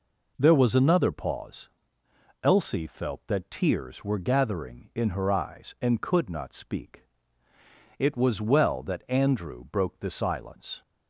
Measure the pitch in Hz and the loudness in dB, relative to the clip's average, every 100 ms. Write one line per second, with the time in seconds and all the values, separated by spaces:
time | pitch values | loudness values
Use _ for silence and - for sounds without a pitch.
0 | _ _ _ - 143 151 123 127 139 175 | _ _ _ 2 6 6 6 4 4 4
1 | 117 - 87 64 - - - _ _ _ | 2 0 -6 -6 -10 -18 -20 _ _ _
2 | _ _ _ _ 131 190 - 98 80 - | _ _ _ _ 2 2 2 -4 -6 -6
3 | 78 69 _ 101 - - 175 92 64 - | -6 -6 _ -4 -4 -2 0 0 -4 -10
4 | 101 104 90 135 123 90 65 60 - - | -4 -4 0 0 0 -2 -6 -12 -10 -2
5 | 113 95 95 98 73 82 - - 123 117 | -2 0 0 0 -2 -10 -20 -4 0 0
6 | - 180 113 80 65 - - 95 - - | 0 -2 -2 -8 -8 -14 -8 -8 -8 -20
7 | _ _ _ _ _ _ _ - _ _ | _ _ _ _ _ _ _ -20 _ _
8 | 143 123 127 104 107 143 110 65 73 90 | -2 2 0 2 2 4 4 0 -4 -6
9 | - 131 135 120 82 62 67 104 92 _ | -2 0 2 0 -4 -12 -6 -2 -2 _
10 | 98 - 95 73 55 - - - _ _ | -8 -4 -4 -4 -8 -18 -14 -16 _ _